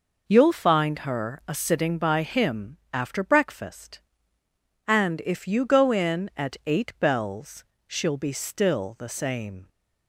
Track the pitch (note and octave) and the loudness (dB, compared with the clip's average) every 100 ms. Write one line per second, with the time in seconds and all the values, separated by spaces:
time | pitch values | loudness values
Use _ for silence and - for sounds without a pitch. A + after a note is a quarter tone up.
0 | _ _ _ G#3+ D#4 - F3 D#3 D3+ D3 | _ _ _ 6 6 4 2 4 2 -4
1 | C#3+ B2 A2 C#3 - C#3+ - E3 E3 E3 | -4 -4 -4 -8 -10 -8 -2 0 0 0
2 | E3 D#3 D#3 - G3 A2 G2+ D3+ _ B2+ | 0 0 0 -2 -2 -2 -10 -16 _ -6
3 | B2 - F#3+ D4+ - - F#2+ - - - | -4 -6 2 2 2 -8 -12 -12 -20 -20
4 | _ _ _ _ _ _ _ _ - G#3+ | _ _ _ _ _ _ _ _ 0 2
5 | F#3+ D#3+ - F3 - A3 B3+ C4+ C4+ G#3+ | 2 -2 -4 -6 -2 -2 4 4 4 2
6 | E3+ E3 G3 - C#3 - - D#3 D#3+ - | 0 -2 -6 -6 -6 -6 -2 -2 -2 0
7 | D#3+ B2+ G#2+ G2+ C#3+ - _ _ _ - | 2 2 -2 -8 -14 -20 _ _ _ -4
8 | F3 C#3+ D3 C3 - - G3 C3 F#2+ A2+ | -4 -2 -6 -6 -10 0 0 0 -4 -10
9 | A#2+ - C#3 B2 G#2+ F#2+ F#2 _ _ _ | -12 -6 -4 -4 -8 -12 -18 _ _ _